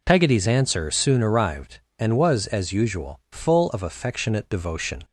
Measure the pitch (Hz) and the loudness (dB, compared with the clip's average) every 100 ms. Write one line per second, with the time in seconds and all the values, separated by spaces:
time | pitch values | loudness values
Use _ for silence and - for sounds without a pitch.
0 | - 180 165 117 98 127 131 92 78 - | 4 4 6 4 4 2 2 -2 -2 -2
1 | - 131 110 113 101 73 67 - _ _ | 2 2 2 2 0 -4 -14 -20 _ _
2 | 110 117 170 123 90 107 90 98 113 95 | 0 2 2 0 -2 -4 -2 -2 -2 -2
3 | 67 - _ - - 170 170 110 87 - | -8 -14 _ -6 2 2 2 -2 -8 -6
4 | 123 - - 107 - 98 87 80 - 65 | -8 -4 -2 -4 -4 -6 -4 -6 -8 -10
5 | - | -14